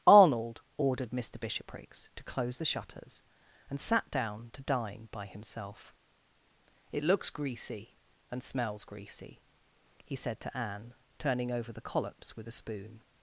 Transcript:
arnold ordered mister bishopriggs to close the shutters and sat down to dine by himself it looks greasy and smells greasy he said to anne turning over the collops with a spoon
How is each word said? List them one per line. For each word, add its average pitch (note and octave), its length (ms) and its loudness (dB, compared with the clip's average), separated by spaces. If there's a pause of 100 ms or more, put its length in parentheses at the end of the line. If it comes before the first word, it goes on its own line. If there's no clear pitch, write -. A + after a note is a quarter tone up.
arnold C3+ 540 8 (160)
ordered B2+ 360 0
mister B2 240 -2
bishopriggs - 760 -6
to - 80 -12
close B2 340 -4
the D#3+ 80 -6
shutters - 580 -6 (460)
and C#3 100 -4
sat - 300 4
down A2+ 440 -4
to C3+ 100 -16
dine A2 480 -4
by G2+ 160 -10
himself - 680 -4 (1000)
it C#3+ 120 -4
looks F3 260 2
greasy A#2+ 640 -6 (380)
and B2+ 100 -4
smells A2 440 2
greasy - 560 -6 (640)
he C#3 100 -6
said A#2+ 240 -2
to - 180 -8
anne A2 360 -8 (240)
turning B2 340 -2
over A#2+ 220 -4
the - 80 -10
collops - 560 -4
with A2 100 -12
a A2+ 60 -4
spoon G#2 500 -6 (200)